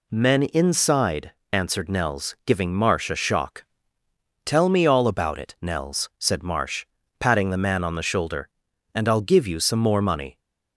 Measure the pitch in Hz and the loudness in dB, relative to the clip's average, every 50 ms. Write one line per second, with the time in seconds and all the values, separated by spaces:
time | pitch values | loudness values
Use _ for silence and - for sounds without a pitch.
0 | _ _ 113 110 120 127 135 139 143 - - 160 170 180 165 - - - 151 135 | _ _ -2 0 2 4 4 2 2 2 2 2 2 4 2 2 2 2 2 2
1 | 123 92 78 76 - - _ _ _ _ - 98 90 87 - 101 85 78 95 92 | 2 0 -2 -4 -8 -12 _ _ _ _ -2 -2 0 -2 -4 -6 -4 -2 -2 -2
2 | 85 76 71 69 - - - _ _ - 120 90 95 87 90 98 113 113 90 76 | -2 -2 -4 -6 -10 -10 -12 _ _ 0 0 0 0 -2 0 0 2 2 2 0
3 | - - 82 - - - 107 85 69 - _ - _ _ _ _ _ _ _ _ | -2 -6 -6 -4 -2 -2 -2 -2 -2 -6 _ -20 _ _ _ _ _ _ _ _
4 | _ _ _ _ _ _ _ _ _ - 143 156 175 185 190 180 170 151 135 127 | _ _ _ _ _ _ _ _ _ 0 2 4 4 4 4 4 4 6 4 4
5 | 123 117 92 - 85 78 71 - 67 - - _ - 87 82 71 67 69 71 - | 4 2 0 0 -4 -4 -4 -6 -10 -14 -14 _ -8 -6 -6 -6 -6 -6 -8 -8
6 | - - _ _ - - 127 - - 87 82 73 67 - - - - _ _ _ | -8 -8 _ _ -2 -2 -2 -2 -4 -4 -4 -4 -4 -4 -6 -10 -10 _ _ _
7 | _ _ _ _ - 123 117 104 95 95 92 92 98 98 95 92 87 85 85 82 | _ _ _ _ 0 2 2 2 2 0 0 0 0 0 0 -2 -2 -4 -4 -4
8 | 80 - - 98 82 80 80 71 69 _ _ _ _ _ _ _ _ _ _ 110 | -6 -4 -4 -4 -4 -4 -6 -8 -10 _ _ _ _ _ _ _ _ _ _ -2
9 | 110 113 110 110 101 - 185 185 127 95 82 80 - - 117 113 113 110 104 101 | 0 2 0 0 2 4 4 4 4 2 -4 -2 -2 0 0 2 2 2 2 2
10 | 104 98 82 73 69 65 _ _ _ _ _ _ _ _ _ | 2 0 -2 -4 -6 -12 _ _ _ _ _ _ _ _ _